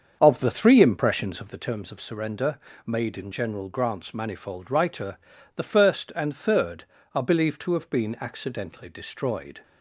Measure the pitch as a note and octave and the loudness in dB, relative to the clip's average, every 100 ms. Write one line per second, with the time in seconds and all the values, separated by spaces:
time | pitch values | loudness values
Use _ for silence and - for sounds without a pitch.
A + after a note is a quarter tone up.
0 | _ _ D3+ B2 B2+ - A3 C4 D3 F#2+ | _ _ 6 6 -2 4 8 8 8 6
1 | A#2 - G2+ - G2+ G2 - A2 F#2+ G#2 | 0 0 -4 -8 -12 -10 -8 -8 -10 -14
2 | - G#2+ A2 G#2 C3+ - - - - A#2 | -12 -8 -8 -2 -2 -4 -18 -16 -6 -4
3 | A2+ A2 - B2+ A#2 G#2 F#2+ A2 B2 G2 | -4 -6 -10 -4 -4 -4 -6 -2 -2 -2
4 | - A2 A2 F2+ - F#2 F#2 C#3+ F3 - | -10 -8 -8 -8 -10 -12 -2 0 0 -4
5 | G2 - _ - - - - G#3 G3+ - | -10 -10 _ -20 -16 -10 0 4 4 2
6 | - - D3 C#3 - G#3 F2 E2+ - _ | -8 -4 -4 -4 0 0 0 -8 -20 _
7 | _ C#3 B2+ E3+ D#3+ C#3+ - E3+ - C3+ | _ -4 0 2 0 -2 -4 -4 -2 -2
8 | G#2+ A#2 A#2+ - C3+ B2 F#2+ - F2+ E2+ | -2 -6 -10 -8 -8 -8 -10 -12 -16 -14
9 | - - C3+ G2 C#2+ - _ _ | -14 -6 -4 -4 -8 -18 _ _